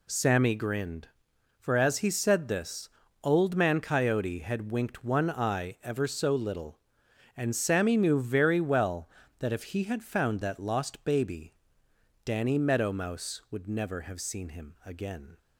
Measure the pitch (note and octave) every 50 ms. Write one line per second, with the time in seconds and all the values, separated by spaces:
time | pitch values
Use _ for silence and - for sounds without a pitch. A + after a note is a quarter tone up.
0 | _ - - - - C#3 B2+ B2+ B2+ A#2+ A2 G#2+ A2+ G#2 G#2 G#2 G2 F2 E2 E2
1 | D#2+ - _ _ _ _ _ _ _ _ _ _ _ - B2 B2 B2+ C#3+ C3+ -
2 | - G3+ F#3 - - G#3 G3+ F3+ D3+ A2+ G#2+ F#2 E2 - - - - - _ _
3 | _ _ _ _ - C#3+ D3 E3 F#3+ F#3+ F3+ F3+ F3+ D#3+ D3+ D#3 - - D3+ C3+
4 | B2+ A#2+ A2 G#2+ F#2+ F#2 F2 F2 D#2 G#2+ A#2+ A2+ G#2+ G#2+ A2+ A#2+ A#2+ A#2 - -
5 | - A#2 B2+ C#3+ D#3 E3+ D#3 B2+ A#2 A2 G2+ F#2 F2+ F2+ F#2+ _ - A#2+ A#2 B2
6 | C#3 C3+ - - - C#3+ C#3 C3 A2+ G#2 F#2+ F2 D#2+ D2+ - _ _ _ _ _
7 | _ _ _ _ - - _ - B2 A#2 A#2 - - - E3+ F3 G3+ A3+ A#3 A3
8 | G3 E3 D3 C#3 B2+ A#2+ B2+ C#3 D3 D#3+ E3+ F3 E3 C#3+ C#3 B2+ A2 F#2 F2 E2+
9 | E2+ _ _ - - _ _ _ - A#2+ A#2 A2+ - - - G3 F#3+ G3 B3 A3+
10 | - - - G3+ D3 A#2+ G#2+ G2 G2+ G2 F#2+ F2+ G2 G#2 A2+ B2+ C#3+ - - -
11 | _ D3 D3 C#3+ B2+ F#2 F2+ D#2+ D#2 E2 _ _ _ _ _ _ _ _ _ _
12 | _ _ _ _ _ A#2+ A2+ G#2+ A2+ B2+ C#3 D3 D3 C#3+ C3+ A#2+ A2+ G#2 G2 G2
13 | F#2 F2 F2 E2+ - - - - _ _ G#2+ G#2 F#2 G2 G#2+ A2 A2 F#2 F#2 F2
14 | D#2+ G2 F#2+ F2 - - - G2 F#2 E2 D2+ E2+ D#2 D2 - _ _ F#2+ F2+ E2+
15 | G2 G2 F#2+ D#2+ C#2+ D#2 E2 _ _ _ _